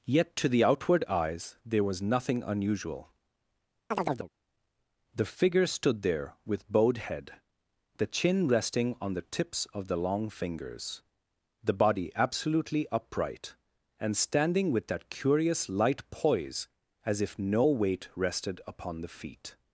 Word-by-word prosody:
Yet 170 +6 +2
to 150 - +3
the 120 -2 +6
outward 155 +7 +4
eyes 80 +1 -2
there 110 -3 +2
was 100 -2 -2
nothing 125 +4 0
unusual. 105 -1 -3 2.1
The - - 0
figure 185 0 +4
stood 135 -9 +1
there 70 -7 -1
with 100 0 -4
bowed 115 +3 +5
head, 105 - -8 0.6
the - - 0
chin 180 -2 +2
resting 120 +1 +2
on 100 -1 -3
the 90 - -5
tips - - -2
of 100 -2 -8
the 90 - 0
long 100 +5 -1
fingers, 85 -6 -7 0.6
the 110 - +2
body 95 -4 +2
absolutely 155 -1 +1
upright, 115 - -4 0.4
and 105 -1 -2
standing 170 - +3
with 110 - 0
that - - -5
curious 155 +2 +2
light 110 +8 +1
poise 65 - 0 0.4
as 105 -1 -1
if 100 +1 -3
no 105 +6 +3
weight 105 -11 +2
rested - - -2
upon 85 -2 -9
the 85 - -8
feet. - - -13
110 Hz, 135 wpm, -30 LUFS, 100-145 Hz, 2.1 s, the